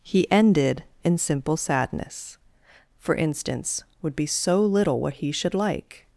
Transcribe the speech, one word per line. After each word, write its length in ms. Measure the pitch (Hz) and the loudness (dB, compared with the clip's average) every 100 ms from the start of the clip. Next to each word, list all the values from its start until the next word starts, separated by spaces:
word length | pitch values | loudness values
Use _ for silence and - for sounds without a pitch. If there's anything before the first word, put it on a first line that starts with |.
He 280 | - 190 160 | 2 0 4
ended 520 | 196 220 160 135 131 - _ | 6 6 6 2 0 -8 _
in 140 | 170 170 | 0 0
simple 360 | - 143 143 | 0 -2 0
sadness: 840 | 156 - 135 127 - - - - - _ _ _ - _ _ | -2 0 -2 -2 -6 -8 -14 -16 -20 _ _ _ -20 _ _
for 160 | - | -2
instance, 680 | 156 156 147 - 123 - - - _ | 0 0 -2 -6 -6 -6 -10 -12 _
would 140 | 156 143 | -8 -4
be 100 | 151 | -4
so 360 | - - 185 | -2 0 2
little 400 | 214 196 190 123 | 2 2 0 0
what 140 | 143 - | -2 -4
he 160 | 147 | -6
should 220 | 151 175 | -4 -2
like. 520 | 190 208 - _ - _ | -2 -2 -4 _ -20 _